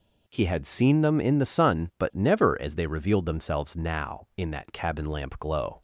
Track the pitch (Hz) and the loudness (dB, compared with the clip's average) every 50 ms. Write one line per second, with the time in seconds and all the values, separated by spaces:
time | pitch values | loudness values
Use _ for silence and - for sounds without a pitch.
0 | _ _ _ _ _ _ - - 104 85 90 80 67 - - - 123 135 143 156 | _ _ _ _ _ _ -2 0 0 0 0 -2 0 0 2 4 4 4 6 4
1 | 156 151 156 151 - 123 143 147 135 - - - 165 139 90 80 82 85 _ _ | 4 4 2 2 2 2 2 2 2 2 4 4 4 4 4 0 -2 -6 _ _
2 | - - _ 90 101 143 202 214 175 104 71 - 65 76 73 82 85 73 76 80 | -4 -4 _ 0 2 2 4 4 4 2 2 0 -4 -6 -4 -4 -4 -2 -4 -4
3 | 71 95 104 98 87 85 78 76 - - 80 73 73 - - 82 80 82 80 78 | 0 2 2 2 2 0 -4 -4 -2 -2 -2 -2 -2 -4 -6 -4 -4 -4 -4 -4
4 | 71 - - - - _ _ - 90 80 76 71 - - - - - 85 78 76 | -6 -6 -10 -14 -16 _ _ -6 -6 -6 -6 -8 -12 -14 -10 -6 -4 -4 -4 -4
5 | 76 76 76 76 69 69 - - - 76 80 73 58 50 - - | -4 -4 -4 -6 -6 -8 -10 -10 -6 -4 -2 -2 -2 -4 -8 -10